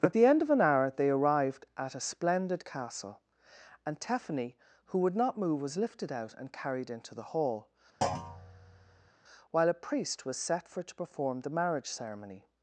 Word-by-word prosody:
At - - +6
the 230 +1 +9
end 290 +5 +9
of 325 - +1
an 290 - +7
hour 135 -2 +6
they 140 +1 +2
arrived 140 -1 +3
at 130 - -5
a 135 - -9
splendid 180 +5 0
castle, 115 -7 -9 0.6
and 150 0 -5
Tephany, 155 - -3 0.3
who 190 - -1
would 185 +1 +3
not 245 0 +2
move, 165 -8 0
was 140 +3 -5
lifted 230 -1 -3
out 110 -2 -6
and 130 +1 -13
carried 130 -3 -5
into 115 -2 -11
the 115 +6 -12
hall, 120 -9 0 1.8
while 165 +1 +4
a 170 - +5
priest 190 - -3
was 130 -1 -4
set 170 0 -1
for 180 - -7
to - - -14
perform 135 -7 -4
the 145 - -6
marriage 165 -4 0
ceremony. 105 -4 -9
150 Hz, 175 wpm, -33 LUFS, 130-180 Hz, 1.8 s, the